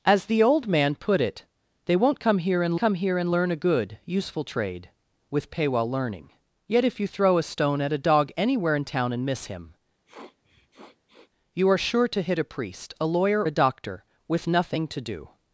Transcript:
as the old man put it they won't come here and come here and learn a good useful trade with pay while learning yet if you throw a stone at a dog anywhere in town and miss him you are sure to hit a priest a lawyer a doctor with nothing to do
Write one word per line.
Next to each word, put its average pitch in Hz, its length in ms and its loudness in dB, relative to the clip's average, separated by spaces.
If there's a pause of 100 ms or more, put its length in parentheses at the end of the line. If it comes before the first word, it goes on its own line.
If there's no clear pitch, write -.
as 196 220 4
the 220 160 2
old 254 260 4
man 147 280 4
put 190 260 0
it 107 240 -2 (400)
they 175 100 2
won't 240 240 2
come 208 200 2
here 175 240 0
and 170 120 0
come 208 200 0
here 180 240 0
and 175 120 -2
learn 175 220 2
a 156 100 -4
good 120 440 0
useful 165 400 -4
trade 92 440 -6 (400)
with 143 220 -4
pay 156 160 -2
while 117 240 0
learning 110 400 -6 (340)
yet 240 200 0
if 247 120 -2
you 202 120 -4
throw 190 280 2
a 165 60 0
stone 143 380 -2
at 143 100 -2
a 147 140 -4
dog 151 320 2
anywhere 185 400 0
in 143 80 -2
town 123 260 -2
and 123 140 -4
miss 135 220 -4
him 85 280 -14 (1800)
you 185 160 2
are 190 100 4
sure 240 280 0
to 208 140 -4
hit 165 180 -2
a 151 60 -2
priest - 560 -10
a 160 60 0
lawyer 196 380 0
a 160 60 0
doctor 131 520 0 (240)
with 165 200 -2
nothing 165 400 0
to - 140 -8
do 90 280 -10 (240)